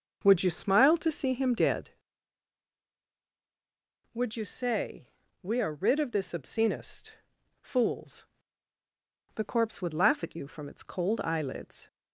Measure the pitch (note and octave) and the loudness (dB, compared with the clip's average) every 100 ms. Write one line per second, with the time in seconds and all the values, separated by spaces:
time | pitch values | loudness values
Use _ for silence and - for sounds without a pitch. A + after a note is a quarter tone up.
0 | _ _ G3 F#3+ F#3 - - G#3 C#4 E4+ | _ _ 6 6 4 -2 2 4 6 4
1 | E4 - C4 B3+ C4 A#3+ D3+ A#2 - _ | 0 0 -2 0 0 2 2 0 -6 _
2 | _ _ _ _ _ _ _ _ _ _ | _ _ _ _ _ _ _ _ _ _
3 | _ _ _ _ _ _ _ _ _ _ | _ _ _ _ _ _ _ _ _ _
4 | _ A3 A#3+ A3+ G#3 - B3 A3 B2 - | _ -4 -4 -4 -8 -4 -2 0 -2 -8
5 | C3 _ _ _ F3+ A#3+ F3+ D3 G3 C#4+ | -18 _ _ _ -4 0 0 0 2 2
6 | C4+ G#3 F#3 D#3+ - - A3 C3 - - | 0 -2 -2 -6 -4 0 0 0 -6 -12
7 | - - _ _ _ _ - B3+ G#3+ C3 | -16 -20 _ _ _ _ -2 2 2 0
8 | - - - _ _ _ _ _ _ _ | -8 -18 -20 _ _ _ _ _ _ _
9 | _ _ _ - G#3 A#3 A3+ - F3 D#3 | _ _ _ -6 -2 0 0 -2 -4 2
10 | G3+ F#3+ - E3+ D3 - C#3+ - - - | 2 0 -6 -8 -10 -10 -10 -12 -10 -4
11 | F3 A3+ - D#3+ C#3 - - - - _ | -2 -2 -2 -2 -2 -6 -10 -18 -20 _
12 | _ | _